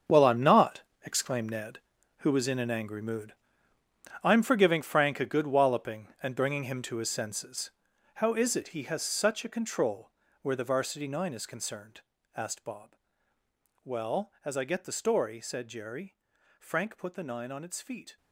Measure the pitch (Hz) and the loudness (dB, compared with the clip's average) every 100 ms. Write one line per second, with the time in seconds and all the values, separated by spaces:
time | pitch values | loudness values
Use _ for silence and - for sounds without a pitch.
0 | - 156 131 117 143 220 131 - _ _ | 8 8 8 6 8 8 6 0 _ _
1 | - - - 127 110 110 107 - _ _ | -6 -6 -2 -4 -4 -8 -10 -16 _ _
2 | _ _ 156 135 123 127 120 113 107 107 | _ _ 2 2 0 -2 -2 -4 -4 -8
3 | 110 113 107 _ _ _ _ _ _ _ | -6 -6 -8 _ _ _ _ _ _ _
4 | - - 180 226 226 240 185 165 - 156 | -20 -4 4 4 4 6 6 6 2 4
5 | 143 135 123 151 151 139 135 120 - 107 | 4 0 0 0 4 4 6 4 -4 -10
6 | 107 _ 131 123 135 143 131 131 120 117 | -14 _ -6 0 0 -2 -6 -8 -6 -6
7 | 113 - 110 104 123 127 - _ _ _ | -4 -4 -6 -8 -10 -12 -12 _ _ _
8 | _ - 226 220 240 165 - 160 127 160 | _ -2 0 0 0 -2 -6 -10 -6 -6
9 | - - 208 220 226 233 226 - 131 104 | -4 0 0 0 -8 -6 -6 0 0 -2
10 | - _ _ _ 143 131 123 131 127 147 | -16 _ _ _ -4 -4 0 -2 -2 -8
11 | 143 143 190 113 - 117 - 107 107 - | -8 -4 -6 -6 -12 -10 -10 -10 -14 -20
12 | _ _ _ - 110 - - 104 110 _ | _ _ _ -8 -8 -8 -10 -12 -16 _
13 | _ _ _ _ _ _ _ _ - 120 | _ _ _ _ _ _ _ _ -8 -6
14 | 110 160 208 _ 151 139 131 185 - - | -2 -4 -4 _ -6 -4 -4 -6 -6 -4
15 | 220 220 113 113 - 135 117 117 107 127 | 0 0 0 -6 -10 -10 -8 -12 -10 -12
16 | 196 _ _ _ _ _ - 165 214 - | -14 _ _ _ _ _ -6 -4 -4 -8
17 | 180 190 151 120 120 139 170 - - 233 | -12 -10 -8 -8 -8 -10 -10 -12 -10 -14
18 | - - _ | -14 -20 _